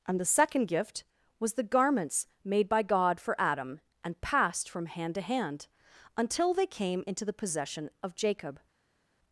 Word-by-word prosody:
And 185 Hz, 0 st, 0 dB
the 180 Hz, -, -3 dB
second 285 Hz, -, +5 dB
gift 170 Hz, +4 st, -2 dB, 0.4 s
was 225 Hz, -2 st, 0 dB
the 260 Hz, -, -1 dB
garments 255 Hz, -, +3 dB, 0.2 s
made 200 Hz, 0 st, +2 dB
by 220 Hz, 0 st, +4 dB
God 185 Hz, -4 st, +3 dB
for -, -, -3 dB
Adam 135 Hz, -1 st, 0 dB, 0.2 s
and 170 Hz, 0 st, -8 dB
passed 255 Hz, -12 st, +2 dB
from 170 Hz, -2 st, -7 dB
hand 165 Hz, +1 st, -6 dB
to 200 Hz, -, -2 dB
hand, 180 Hz, -, -3 dB, 0.5 s
until 335 Hz, +10 st, +2 dB
they 385 Hz, +1 st, +2 dB
came 185 Hz, -, -3 dB
into 200 Hz, +2 st, -5 dB
the 210 Hz, -, -3 dB
possession 160 Hz, -7 st, -4 dB
of 190 Hz, -2 st, -7 dB
Jacob. 190 Hz, -10 st, -2 dB
195 Hz, 170 wpm, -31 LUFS, 170-230 Hz, 0.5 s, second